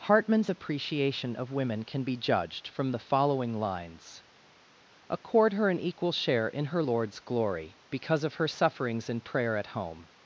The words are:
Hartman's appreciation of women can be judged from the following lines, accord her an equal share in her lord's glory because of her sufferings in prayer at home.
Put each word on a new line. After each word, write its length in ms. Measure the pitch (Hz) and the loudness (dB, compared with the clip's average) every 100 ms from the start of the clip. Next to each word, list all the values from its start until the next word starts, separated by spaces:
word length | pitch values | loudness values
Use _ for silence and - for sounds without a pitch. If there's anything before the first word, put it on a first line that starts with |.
Hartman's 440 | - 214 214 220 208 | 6 4 6 2 2
appreciation 880 | 175 - 143 - 151 139 131 123 117 | -2 -2 -4 -2 2 2 0 -4 -4
of 160 | 127 | -4
women 320 | 135 131 107 | -2 0 -2
can 200 | 110 139 | -4 -4
be 120 | 131 123 | -2 -2
judged 500 | - 107 85 - - | 2 2 0 -8 -10
from 260 | - 135 | -4 -2
the 60 | 120 | -2
following 540 | - 135 143 139 120 110 | 0 2 4 2 0 -2
lines, 640 | 107 90 85 82 - - - - - - - - - - - | -2 -4 -8 -16 -20 -20 -20 -20 -20 -20 -20 -20 -20 -20 -8
accord 420 | 175 - 226 220 | -8 2 4 4
her 160 | 202 208 | 4 2
an 100 | 180 | 2
equal 360 | 175 - 175 | -2 -2 -2
share 340 | 160 - 120 110 | 0 2 2 2
in 180 | - 143 | -2 -2
her 160 | 170 | 0
lord's 400 | 143 117 113 - | 0 0 -2 -6
glory 600 | - 120 110 87 80 - - | -4 0 0 -2 -6 -16 -8
because 340 | 135 - 160 | -8 0 0
of 120 | 147 | 0
her 120 | - 160 | -2 -4
sufferings 600 | - 165 - 127 113 110 | 2 0 2 -4 -2 -2
in 120 | 117 | -6
prayer 360 | - 139 117 107 | -2 0 0 0
at 100 | - | -2
home. 420 | 113 87 82 82 - | -6 -6 -10 -18 -20